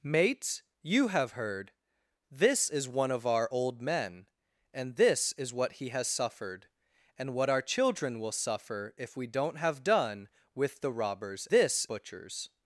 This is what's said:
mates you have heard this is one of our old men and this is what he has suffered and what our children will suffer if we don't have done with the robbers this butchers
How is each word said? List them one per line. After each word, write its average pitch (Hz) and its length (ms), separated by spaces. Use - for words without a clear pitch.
mates 170 600
you 226 280
have 143 240
heard 101 400
this 196 380
is 139 180
one 131 240
of 120 160
our 113 220
old 127 320
men 113 460
and 127 240
this 190 380
is 127 180
what 123 220
he 127 160
has 123 180
suffered 98 600
and 131 160
what 131 160
our 131 120
children 175 560
will 110 140
suffer 107 640
if 127 200
we 127 100
don't 135 320
have 147 260
done 117 460
with 135 260
the 139 120
robbers 101 580
this 202 380
butchers - 640